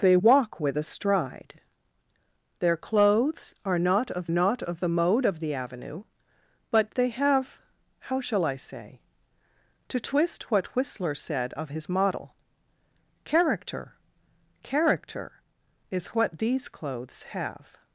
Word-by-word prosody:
They 185 -2 +7
walk 225 - +5
with 145 -1 0
a 150 - +1
stride. 190 -3 -2 1.1
Their 170 -1 +3
clothes 215 - +3
are 185 -3 +1
not 185 +8 +2
of 180 -1 -5
not 185 +8 +2
of 175 0 -6
the 175 - +1
mode 175 +9 +3
of 170 -7 +2
the 155 -3 -3
Avenue, 130 - -7 0.7
but 220 -1 +4
they 250 0 +3
have 270 +1 +1 0.5
how 260 0 -1
shall 215 -9 0
I 135 -3 -1
say? - - -12 0.9
To 250 - -2
twist 295 +3 -1
what 200 -4 +1
Whistler 190 - -1
said 135 -4 -3
of 155 0 -6
his 155 +3 -6
model: 190 +1 0 0.9
Character, 330 +1 0 0.7
character 305 +4 -1 0.5
is 185 +3 -5
what 225 -8 +1
these 250 +4 0
clothes 130 -5 -8
have. - - -7
190 Hz, 130 wpm, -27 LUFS, 160-245 Hz, 1.1 s, They